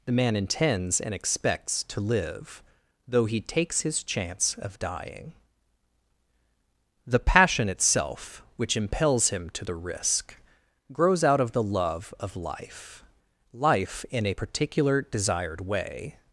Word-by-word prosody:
The 125 - -4
man 120 -2 +2
intends 100 - +1
and - - -6
expects - - -1
to - - -7
live, 115 +3 -4 0.4
though 120 -1 +3
he 110 +1 -2
takes 165 - 0
his 155 0 -1
chance 90 +1 -1
of 100 -1 -11
dying." - - -9 1.7
The 125 0 +3
passion 165 - +6
itself," 95 - +1
which 115 0 -1
impels 115 +3 +3
him 85 -5 -7
to - - -8
the 90 - -6
risk," 85 +2 -1 0.5
grows 170 +5 +3
out 140 -2 +6
of 125 -3 0
the 120 - 0
love 90 -6 -3
of - - -9
life, - - -11 0.5
life - - +1
in 120 -5 -2
a 100 - 0
particular 140 - 0
desired 90 -6 -3
way." 105 +1 -5
115 Hz, 130 wpm, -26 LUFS, 95-135 Hz, 1.7 s, passion